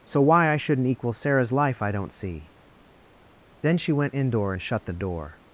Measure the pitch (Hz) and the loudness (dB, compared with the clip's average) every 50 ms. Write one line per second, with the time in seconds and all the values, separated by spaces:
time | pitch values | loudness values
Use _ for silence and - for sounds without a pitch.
0 | _ - - 143 139 147 160 170 165 156 151 147 - - 151 131 127 127 127 - | _ -2 2 4 6 6 6 6 6 4 2 0 0 0 0 0 2 0 0 0
1 | - 120 110 - - 147 139 135 123 110 123 135 147 139 123 - 107 101 104 101 | -2 -4 -4 -2 0 0 2 2 2 2 0 0 0 0 0 -2 -4 -2 -2 -4
2 | 95 - - - - 95 85 78 78 - - - - - - - - - - - | -4 -6 -6 -8 -6 -8 -8 -10 -14 -18 -20 -20 -20 -20 -20 -20 -20 -20 -20 -20
3 | - - - - - - - - - - - - - 147 170 170 - - 151 143 | -20 -20 -20 -20 -20 -20 -20 -20 -20 -20 -14 -2 0 0 0 2 0 0 0 0
4 | 143 135 - 139 135 131 117 110 101 98 95 92 - - 120 107 - - 87 87 | 0 -2 -2 -2 -2 0 0 0 0 0 -2 -4 -4 -4 -4 -4 -4 -6 -6 -6
5 | 98 92 87 82 76 73 - - - - | -4 -4 -4 -6 -8 -10 -14 -20 -20 -20